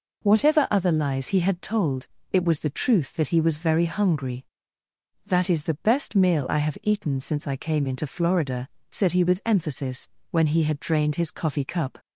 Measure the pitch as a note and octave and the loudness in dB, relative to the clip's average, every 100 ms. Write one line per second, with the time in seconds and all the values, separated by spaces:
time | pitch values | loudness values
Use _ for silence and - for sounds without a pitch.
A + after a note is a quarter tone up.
0 | _ _ G#3 G#3+ D4 D4+ - G3+ F3 D#3 | _ _ 2 4 4 2 2 0 2 0
1 | C#3+ C3+ - F#3+ F3 F3+ - A3 E3 C3 | 0 -2 0 0 0 -2 -4 -2 0 -2
2 | - - _ F#3 E3+ D#3+ D3+ - - G#3 | -8 -20 _ -2 0 0 -2 -2 2 2
3 | C3+ - D3+ E3 D#3+ D3+ E3+ D#3+ E3+ F3+ | 2 -4 0 2 2 0 0 0 0 0
4 | G3+ D3+ C3 B2 _ _ _ _ _ _ | 0 0 -2 -8 _ _ _ _ _ _
5 | _ _ - F3+ F#3 E3 D#3 D3+ - C4+ | _ _ -2 0 2 0 -2 -2 0 0
6 | - G3 F#3 D#3+ C3 D3+ D3+ - G#3+ G#3+ | 0 2 2 2 0 0 -2 -2 -2 -2
7 | D3 C3+ - D3 D3 C3+ - D#3 C3+ B2+ | -2 -4 -2 -4 -4 -6 -2 -2 -2 -4
8 | D3 - E3+ F#3 C3+ B2 B2+ - _ - | -6 -2 0 0 -2 -4 -8 -16 _ -2
9 | F#3 F3+ F3 F#3 A#3 G#3 D3 - C3 B2+ | 0 2 2 0 0 0 0 -4 -4 -6
10 | - - - E3 D#3 D#3+ D3+ D3 - D#3+ | -10 -16 -4 0 2 2 0 -2 0 0
11 | D3+ D3 E3+ - D#3+ C#3+ C3+ F3 C3+ - | 0 0 -4 -2 -4 -2 -4 -4 -4 -8
12 | _ | _